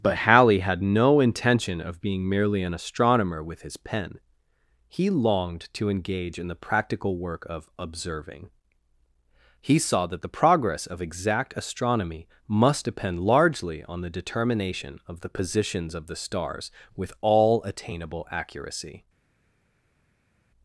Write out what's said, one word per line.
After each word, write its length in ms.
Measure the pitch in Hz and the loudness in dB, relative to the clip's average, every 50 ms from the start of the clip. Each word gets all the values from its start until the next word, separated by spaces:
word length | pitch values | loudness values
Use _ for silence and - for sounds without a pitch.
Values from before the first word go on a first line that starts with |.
| - | 2
But 140 | 101 - | 2 0
Halley 420 | - - 107 113 123 127 117 104 92 | 2 4 8 8 10 10 8 6 4
had 240 | 90 95 90 87 | 2 0 -2 0
no 380 | 95 98 101 110 117 135 147 147 | 2 2 4 6 6 6 6 6
intention 600 | 131 120 107 - - 120 123 113 - - 90 82 | 6 4 2 2 2 2 2 2 2 -2 -6 -6
of 220 | 78 82 82 - | -6 -8 -10 -6
being 260 | - 101 95 92 92 95 | -4 -4 -2 -2 0 0
merely 340 | 98 101 104 104 104 98 | 2 2 2 2 2 0
an 120 | 92 90 85 | -2 -2 -4
astronomer 720 | - - - - - 123 120 123 120 101 90 82 78 78 | -6 -8 -10 -2 2 4 4 4 4 2 0 -4 -6 -8
with 180 | 82 82 - | -10 -12 -12
his 140 | - - - | -12 -14 -14
pen. 400 | - _ - - 107 87 - - - _ _ _ _ _ _ _ _ _ _ _ _ _ _ | -14 _ -8 -6 -6 -6 -8 -12 -18 _ _ _ _ _ _ _ _ _ _ _ _ _ _
He 220 | - - 180 202 | -4 -2 0 0
longed 580 | 196 147 113 110 104 95 90 87 85 82 - - - | 2 2 2 4 2 2 0 -4 -6 -10 -12 -14 -6
to 160 | - 110 101 | -4 -2 0
engage 480 | 101 95 85 - 95 92 87 87 80 - | 0 -2 -2 -4 -4 -4 -4 -6 -8 -8
in 100 | 87 87 | -8 -8
the 80 | 82 | -8
practical 640 | - - - 110 107 110 _ 117 101 - 101 92 87 | -10 -4 -2 0 0 0 _ -6 -4 -2 -4 -2 -2
work 280 | 87 87 82 - - - | -6 -8 -8 -10 -10 -10
of 180 | 82 80 - _ _ - | -10 -10 -10 _ _ -12
observing. 720 | 90 82 82 82 - 90 80 78 76 - - 71 - - _ _ _ _ _ _ _ _ _ _ _ _ _ _ _ _ _ _ _ _ _ _ | -12 -10 -10 -10 -8 -8 -8 -8 -10 -12 -16 -16 -18 -20 _ _ _ _ _ _ _ _ _ _ _ _ _ _ _ _ _ _ _ _ _ _
He 180 | _ - 139 160 | _ 2 2 2
saw 280 | - - - 95 90 | 4 2 0 0 0
that 160 | 85 90 87 | -2 -6 -10
the 140 | - 87 - | -10 -12 -2
progress 500 | - - 160 180 165 120 98 78 - - | 2 4 4 4 4 2 -2 -2 -4 -6
of 160 | - 90 85 | -10 -8 -8
exact 500 | 90 80 82 90 92 107 104 131 131 _ - | -8 -8 -8 -4 -2 0 0 0 -2 _ -8
astronomy 720 | 110 - - - - 127 120 123 110 95 82 80 80 - _ _ _ _ - | -10 -10 -10 -6 -4 0 0 0 0 -2 -4 -8 -12 -16 _ _ _ _ 0
must 380 | 107 107 117 135 147 - - | 4 6 6 6 4 2 -4
depend 340 | - - - - 95 90 85 | -6 -6 -4 -4 -4 -2 0
largely 640 | 90 101 117 143 165 175 147 - - 85 80 - - - | 2 4 6 6 6 4 2 -2 -8 -8 -8 -10 -10 -10
on 120 | 85 87 | -8 -8
the 100 | 90 87 | -8 -6
determination 880 | 82 95 - - - 117 117 123 120 107 98 92 90 - - 69 71 - _ | -8 -8 -10 -6 -4 -2 0 0 0 0 -2 -4 -4 -6 -10 -12 -14 -16 _
of 140 | - 87 85 | -16 -14 -12
the 80 | - 92 | -12 -10
positions 680 | _ - 95 85 - 107 104 - - 95 85 80 82 | _ -4 -4 0 0 0 0 0 -4 -6 -6 -6 -8
of 120 | 85 78 | -10 -10
the 100 | 80 82 | -10 -10
stars 540 | - - - - 92 82 67 - - - - _ - - _ _ | -10 -8 -6 -4 -4 -4 -4 -8 -10 -12 -16 _ -20 -20 _ _
with 160 | - 92 - - _ | -10 -10 -10 -8 _
all 420 | - 110 107 110 110 110 117 110 - | 2 4 6 6 6 6 4 2 0
attainable 600 | 101 - - - - - 82 82 78 82 82 - - | -6 -10 -10 -10 -10 -10 -10 -8 -8 -8 -10 -10 -8
accuracy. 760 | 82 85 - - - 73 - - - - - 78 - - _ _ _ _ _ _ _ _ _ _ _ _ _ _ _ _ _ _ _ _ _ _ _ _ _ _ _ _ _ _ _ _ | -8 -8 -8 -8 -12 -12 -12 -10 -10 -12 -12 -12 -16 -18 _ _ _ _ _ _ _ _ _ _ _ _ _ _ _ _ _ _ _ _ _ _ _ _ _ _ _ _ _ _ _ _